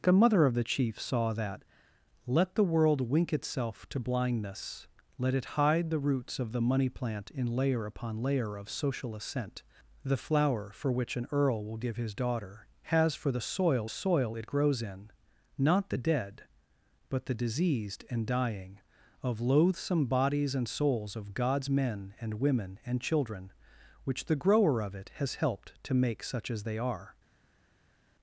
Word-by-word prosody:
The 180 - +6
mother 200 -3 +8
of 125 - +1
the 120 - +2
chief 115 -2 -1
saw 115 -3 0
that, 105 -3 -5 0.6
let 175 +9 +2
the 215 - +5
world 160 -5 +4
wink 150 +8 +2
itself 125 -7 -3
to 140 - -3
blindness, 125 -5 -3 0.3
let 130 +1 +1
it 135 - -3
hide 155 +3 +3
the 160 - +1
roots 140 -3 -1
of 120 -3 -3
the 120 - 0
money 130 +2 +3
plant 110 -5 -6
in 130 -4 -3
layer 120 -1 +1
upon 110 +2 -6
layer 125 -7 0
of 100 0 -11
social 130 -2 -3
ascent, 105 - -6 0.4
the 135 0 +1
flower 135 -8 +1
for 135 +6 -2
which 125 -1 -1
an 120 -1 -3
earl 140 -7 +2
will 110 +1 -7
give 115 0 -4
his 115 -4 -4
daughter, 115 -5 -3 0.2
has 160 -1 +3
for 140 - -1
the 125 -1 -2
soil 130 - +1
soil 130 - 0
it 115 0 -7
grows 145 -3 +2
in, 100 -1 -9 0.5
not 180 +8 +3
the - - -1
dead, 125 -8 -1 0.7
but 130 -1 -2
the 130 - -1
diseased 120 - -1
and 115 -2 -2
dying, 105 -6 -2 0.4
of 120 -3 -2
loathsome 160 +5 +3
bodies 140 +3 +2
and 125 -4 -1
souls 115 -7 0
of 100 -2 -9
God's 135 +4 0
men 115 -8 -1
and 110 -2 -4
women 110 -6 0
and 125 0 -2
children, 110 - -1 0.5
which 130 -2 -3
the 160 - +2
grower 175 - +5
of 100 -1 -6
it 95 0 -11
has 140 -3 -3
helped 130 -11 -3
to 130 - -2
make 125 -3 +2
such 125 -1 -4
as 110 -2 -4
they 110 -1 -3
are. 120 +1 -4
125 Hz, 170 wpm, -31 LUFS, 110-145 Hz, 0.7 s, mother